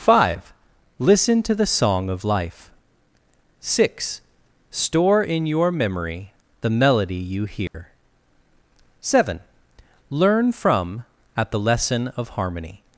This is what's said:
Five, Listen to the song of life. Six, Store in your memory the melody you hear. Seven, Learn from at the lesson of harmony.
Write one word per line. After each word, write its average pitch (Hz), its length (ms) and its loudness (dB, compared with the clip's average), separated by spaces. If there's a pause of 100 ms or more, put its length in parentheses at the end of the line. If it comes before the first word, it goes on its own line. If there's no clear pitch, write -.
Five, 139 480 2 (440)
Listen 208 460 4
to 220 100 -2
the 208 140 0
song 95 420 0
of 92 160 -6
life. 95 460 -4 (880)
Six, - 640 -2 (500)
Store 190 500 0
in 165 240 -4
your 160 260 0
memory 95 600 -4 (300)
the 113 100 -2
melody 113 500 2
you 92 240 -6
hear. 92 400 -8 (1160)
Seven, 127 400 0 (680)
Learn 214 440 2
from 107 500 -2 (340)
at 113 140 -2
the 110 80 -2
lesson 117 580 0
of 120 120 -6
harmony. 90 500 -8 (180)